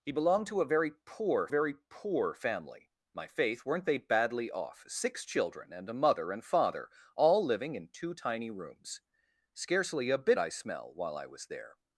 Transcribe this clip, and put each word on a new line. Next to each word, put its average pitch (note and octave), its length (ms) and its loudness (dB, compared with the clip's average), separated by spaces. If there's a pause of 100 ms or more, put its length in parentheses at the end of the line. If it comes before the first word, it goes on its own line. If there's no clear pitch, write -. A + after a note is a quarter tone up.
He D3 60 -4
belonged F3 360 2
to G3 140 0
a D#3 40 4
very D#3 260 2 (140)
poor D3 420 0
very D3 280 2 (140)
poor B2+ 440 0
family. D#2+ 560 -6 (240)
My D#2+ 140 -8
faith, A#2+ 380 0
weren't F3 200 -2
they D3 120 2
badly A#2 540 2
off - 360 -8
six - 380 -6
children, E2+ 480 -4
and F#2 160 -10
a A2+ 40 -8
mother A#2+ 380 2
and G#2+ 120 -6
father, F2+ 460 0 (260)
all F3 300 6
living B2+ 300 0
in F2 140 -10
two F3 240 -8
tiny A#2 380 -6
rooms. E2+ 500 -12 (520)
Scarcely E3 560 -2
a C3+ 80 4
bit G#3+ 220 4
I E2+ 100 0
smell C#2 460 -8
while E2 220 -4
I C#2 100 -8
was C2+ 200 -16
there. C#2+ 320 -12 (180)